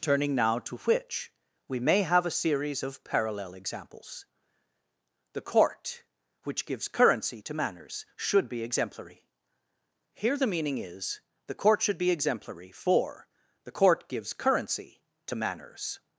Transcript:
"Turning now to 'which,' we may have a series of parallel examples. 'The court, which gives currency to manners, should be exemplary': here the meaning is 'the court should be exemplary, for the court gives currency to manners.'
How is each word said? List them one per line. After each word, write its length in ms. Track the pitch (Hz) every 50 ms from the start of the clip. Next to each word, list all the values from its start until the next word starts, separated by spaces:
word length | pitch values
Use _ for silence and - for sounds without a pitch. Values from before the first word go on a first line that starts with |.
"Turning 320 | - 151 143 139 147 143 139
now 240 | 127 113 113 113
to 200 | 120 - - 123
'which,' 540 | 120 - 226 226 - - _ - - - - _ _ _ _ _ _ _
we 120 | - 131 123
may 220 | 120 143 175 208
have 240 | 190 151 175 180 175
a 120 | 175 -
series 440 | - - 165 147 139 143 147 143 -
of 220 | - 139 135 - _
parallel 500 | - - 123 110 110 107 101 98 90 92
examples. 720 | 95 95 - - 101 87 - - - - - - - - _ _ _ _ _ _ _ _ _ _ _ _ _ _ _ _ _ _ _ _ _ _
'The 80 | 135
court, 640 | - - - 226 160 - - _ - - - - _ _ _ _ _ _ _ _ _
which 220 | 143 135 - -
gives 220 | - 135 110 -
currency 520 | - - - 247 214 135 113 - - - 107
to 140 | - - 151
manners, 540 | 156 143 110 92 87 78 - - - - _ _
should 340 | - - - - 202 151 113
be 140 | 123 117 113
exemplary': 640 | 120 - - 120 107 - - 95 85 90 _ _ _ _ _ _ _ _ _ _ _ _ _ _ _ _ _ _ _
here 260 | _ - - 233 285
the 100 | 254 269
meaning 320 | 220 180 165 151 147 139 123
is 420 | 104 90 87 95 - - - - _ _ _ _ _
'the 100 | - 135
court 280 | - - 208 220 - -
should 160 | - 190 156
be 100 | 180 180
exemplary, 640 | 175 156 143 151 123 107 - - 98 85 90 92
for 560 | - - - 180 185 147 98 76 58 - - _ _ _ _ _ _ _ _
the 80 | -
court 360 | - - 196 190 170 - -
gives 280 | - 131 113 101 - -
currency 680 | - - 262 254 160 107 - - - 95 67 - _ _ _ _ _ _
to 100 | - 123
manners.' 680 | 113 110 98 90 80 73 - - - - - - - _ _ _